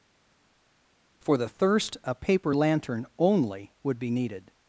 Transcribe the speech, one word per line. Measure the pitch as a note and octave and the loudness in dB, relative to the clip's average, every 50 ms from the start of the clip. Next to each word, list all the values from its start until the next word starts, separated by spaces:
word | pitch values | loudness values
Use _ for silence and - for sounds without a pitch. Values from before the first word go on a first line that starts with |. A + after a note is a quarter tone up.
| _ _ _ _ _ _ _ _ _ _ _ _ _ _ _ _ _ _ _ _ _ _ _ _ | _ _ _ _ _ _ _ _ _ _ _ _ _ _ _ _ _ _ _ _ _ _ _ _
For | - - D3 | 0 0 2
the | B2 A#2+ A2 | 2 2 -4
thirst | - - F#3+ F#3+ G#3 A3 - - - - | -2 0 2 2 2 2 0 -2 -10 -8
a | - C3 B2 | -6 -6 -6
paper | _ - - F#3+ F#3 - D#3 | _ 0 0 0 2 2 0
lantern | C#3 C#3+ D3+ D#3 D#3 D3+ - - A#2+ A2+ B2 - _ | 2 2 2 2 2 0 -2 -4 -6 -6 -6 -10 _
only | - E3 F#3+ G#3 F#3+ C3 G#2 G2 G2 G2+ - _ _ - | 0 2 2 4 2 0 -2 -4 -10 -14 -18 _ _ -6
would | C#3 B2+ A#2 | -6 -4 -4
be | B2+ A#2+ | -4 -4
needed. | A#2+ B2 B2 A2+ G#2 F#2 F#2 - _ _ _ | -2 -2 -2 -4 -6 -12 -16 -18 _ _ _